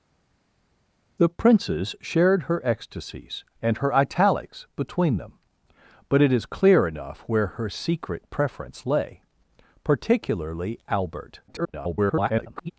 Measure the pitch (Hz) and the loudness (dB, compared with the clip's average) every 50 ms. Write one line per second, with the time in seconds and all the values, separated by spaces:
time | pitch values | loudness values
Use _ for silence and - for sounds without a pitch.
0 | _ _ _ _ _ _ _ _ _ _ _ _ _ _ _ _ _ _ _ _ | _ _ _ _ _ _ _ _ _ _ _ _ _ _ _ _ _ _ _ _
1 | _ _ _ - 170 165 _ - - 233 240 196 - - 85 78 95 - - - | _ _ _ 0 0 0 _ 4 6 6 6 6 4 -2 -4 -4 -4 -6 -8 -12
2 | - - - 160 175 185 196 185 135 - 165 170 - 127 110 - - _ - 92 | -14 -2 2 2 4 4 4 2 0 -4 -6 -2 0 -2 -2 -2 -6 _ -12 -12
3 | - - - - 58 52 - - _ _ _ _ - 117 110 - 139 139 120 139 | -12 -10 -14 -14 -14 -14 -16 -16 _ _ _ _ -2 -2 -2 0 -2 0 2 2
4 | 143 - - - 190 208 151 69 - _ - - - _ _ - 139 - - - | 0 0 0 2 2 2 2 0 -4 _ -20 -20 -20 _ _ -8 -8 -6 -2 0
5 | 180 160 123 80 - 107 _ _ _ _ _ _ _ _ _ _ _ - _ _ | 0 0 0 -2 -4 -10 _ _ _ _ _ _ _ _ _ _ _ -20 _ _
6 | _ _ 139 139 143 135 127 117 - - - - - 196 190 147 98 85 80 78 | _ _ 4 4 6 6 4 2 0 -4 -4 2 4 6 6 6 4 2 -2 -6
7 | 69 69 - - - - 110 110 104 92 - - 117 101 - - - - 170 165 | -10 -12 -14 -14 -6 -2 0 0 0 0 -4 -6 -8 -8 -8 -6 -4 -4 -4 -4
8 | - - 85 - _ _ - - 147 139 - - - - - - - 123 143 147 | -4 -8 -8 -8 _ _ -4 -4 -4 -4 -4 -10 -16 -14 -14 -12 -4 -2 -2 -2
9 | - - 95 _ _ _ _ _ _ _ _ _ _ _ _ _ _ - 147 - | -2 -4 -10 _ _ _ _ _ _ _ _ _ _ _ _ _ _ 0 0 0
10 | - - 240 233 - - 117 90 78 80 82 82 87 101 117 - _ - 110 101 | 2 0 0 2 2 -4 -4 -4 -4 -6 -6 -6 -6 -6 -6 -8 _ -2 -2 -2
11 | 95 82 - 76 - - - - _ _ - - - - - - - 90 80 101 | -2 -4 -8 -12 -14 -14 -20 -20 _ _ -8 -8 -8 -6 -6 -8 -6 -6 0 0
12 | 101 98 - 160 101 - 110 113 - - - - _ 170 _ | 0 2 2 0 -2 0 -2 -2 -4 -6 -16 -14 _ -12 _